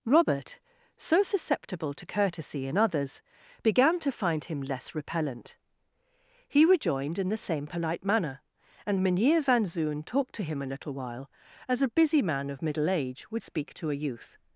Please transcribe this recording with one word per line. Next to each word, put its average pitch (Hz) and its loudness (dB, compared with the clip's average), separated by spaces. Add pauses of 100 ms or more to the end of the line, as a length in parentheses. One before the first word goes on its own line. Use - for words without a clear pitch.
Robert, 233 2 (380)
so - 2
susceptible 190 -2
to - -12
courtesy 170 -2
in 135 -4
others, 165 0 (440)
began 262 4
to 277 -2
find 160 -2
him 147 -4
less 135 -6
repellent. 147 -4 (920)
He 294 4
rejoined 170 2
in 185 0
the 214 0
same 147 -4
polite 170 -4
manner, 190 -2 (460)
and 196 2
Mynheer 214 4
Van 240 2
Zoon 156 -2
talked - -2
to 190 -4
him 143 -2
a 135 -4
little 135 -6
while 131 -8 (380)
as 254 0
a 254 2
busy 311 4
man 139 0
of 139 -6
middle 156 2
age 135 -2
would 226 -2
speak - -4
to 160 -6
a 147 0
youth. 143 -6 (200)